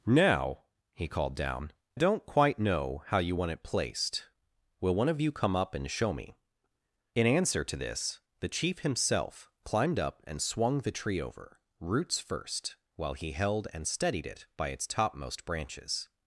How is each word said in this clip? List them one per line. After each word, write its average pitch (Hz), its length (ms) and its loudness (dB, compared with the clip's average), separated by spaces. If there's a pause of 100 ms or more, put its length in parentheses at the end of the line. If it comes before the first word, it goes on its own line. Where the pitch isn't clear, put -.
Now,' 107 560 4 (340)
he 85 120 -4
called 69 280 -2
down,' 69 380 -4 (200)
don't 185 320 2
quite 147 320 4
know 73 480 0
how 101 140 2
you 90 160 0
want 87 180 0
it - 120 -8
placed. - 680 -4 (500)
Will 90 160 2
one 123 140 4
of 151 100 0
you 151 100 2
come 95 280 0
up 92 160 0
and 69 180 -4
show 107 220 0
me?' 65 220 -8 (800)
In 113 120 6
answer 127 380 4
to - 100 -6
this 60 460 -6 (180)
the 92 80 -4
chief - 320 -2
himself - 720 0 (140)
climbed 120 340 2
up 71 260 -2
and 76 160 -6
swung 127 380 0
the 107 120 -2
tree 95 280 -2
over - 400 -10 (220)
roots 113 360 0
first, - 600 -8 (180)
while 73 180 -4
he 73 200 -6
held 101 400 0
and 80 120 -6
steadied 110 400 -2
it - 200 -12 (100)
by 73 140 -2
its - 180 -8
topmost 71 560 -2
branches. - 640 -6 (180)